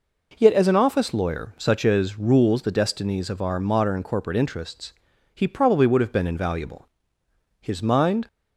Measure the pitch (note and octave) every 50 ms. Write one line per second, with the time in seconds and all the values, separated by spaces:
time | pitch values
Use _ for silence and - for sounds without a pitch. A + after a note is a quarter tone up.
0 | _ _ _ _ _ _ - _ A#3 G#3+ - G3 F#3 F#3+ F#3+ F#3+ A#3 C4+ - C#4
1 | A#3+ - - G#2+ F#2+ E2+ D#2 C2+ - - - _ - - A2 - - A2+ G#2 G2+
2 | F#2+ F#2+ G#2 G#2 G#2 A2+ C3+ C3+ A#2+ A2 A2 B2+ - A2 F#2 G#2+ G#2 - - -
3 | G2+ G2+ G2 F#2+ F2+ - G2 F#2 F#2+ F#2 F2+ F2+ F#2+ G2+ G#2+ A2 G#2+ G#2 F#2+ F#2+
4 | F2+ - - G2+ - - E2+ A2+ C#3 C#3 - E2+ E2 - - _ - - _ _
5 | _ _ _ _ _ _ _ - G3 F#3 - - C#4 B3+ G#3+ D3 C3+ A#2+ B2 B2+
6 | A#2+ G#2 - G2+ F2+ F2 E2+ E2 F#2+ F2 E2+ E2 D#2 - - - - _ _ _
7 | _ _ _ _ _ _ _ _ _ _ _ _ _ - G2+ F2+ G#2+ A2+ A#2+ C3+
8 | D3+ F3 F3+ A3+ A3+ - _ _ _ _ _